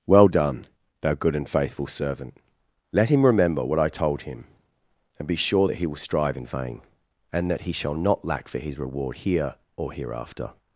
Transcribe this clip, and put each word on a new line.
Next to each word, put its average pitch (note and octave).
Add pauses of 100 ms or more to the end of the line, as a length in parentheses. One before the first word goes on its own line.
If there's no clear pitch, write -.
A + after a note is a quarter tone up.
Well G2+
done, D2 (360)
thou D2+
good D2
and C#2+
faithful C#2+
servant! C#2 (520)
Let G#2+
him C#3
remember F2
what D2
I D#2
told D2+
him, A#1+ (720)
and D2+
be F2
sure F#2+
that -
he F2
will D2
strive C#2+
in B1+
vain, B1 (520)
and F2
that D#2
he F2
shall D2+
not F2+
lack D#2
for -
his C#2+
reward C2
here D#2 (220)
or D#2
hereafter." A#1 (240)